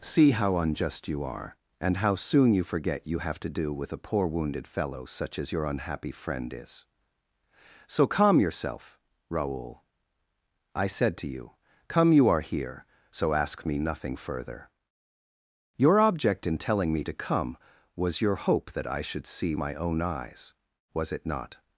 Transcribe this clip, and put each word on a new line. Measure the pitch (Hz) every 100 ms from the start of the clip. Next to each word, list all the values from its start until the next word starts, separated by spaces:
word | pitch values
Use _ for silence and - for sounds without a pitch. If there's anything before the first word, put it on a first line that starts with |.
"See | - - 147
how | 107 101 90
unjust | 82 76 80 - -
you | 73
are, | 67 53 53 - _ _
and | 90 92
how | 107
soon | 95 - 143 127
you | 98
forget | 85 87 78 71 78
you | 82
have | 76 76
to | 82
do | 71 78
with | 71 71
a | 80
poor | - 107 90
wounded | 82 76 65 -
fellow | - 73 67
such | 64 - 78 -
as | 71
your | 85 76
unhappy | 71 71 71 73
friend | - - 65 60
is. | 60 58 - - _ _ _ _ _ _ _ - - -
So, | - 139
calm | - 208 165
yourself, | 90 - 69 57 - _ _ _ _
Raoul. | 82 71 65 60 58 _ _ _ _ _ _ _ _ _
I | - 98
said | - 117 87
to | 76
you, | 65 58 _ _ _ _
'Come' | 165 165
you | 151 117
are | 82
here, | - 78 64 65 _ _ _
so | - 80
ask | 76 73 - 78
me | 73
nothing | 80 78 71 65
further." | - 65 60 58 - _ _ _ _ _ _ _ _ _ _ -
"Your | 139 208
object | 220 165 110 95 87
in | 82
telling | - 104 85
me | 80
to | 71
come | 76 - 135 65 - _ _ _ -
was | 87 -
your | 104 95
hope | - 110 -
that | - 62
I | 67
should | 76 76 -
see | - 90 76
my | 73
own | 71 85 82
eyes, | 87 73 60 - - _ _ _ _
was | 80 80
it | 76
not? | 82 69 58 - _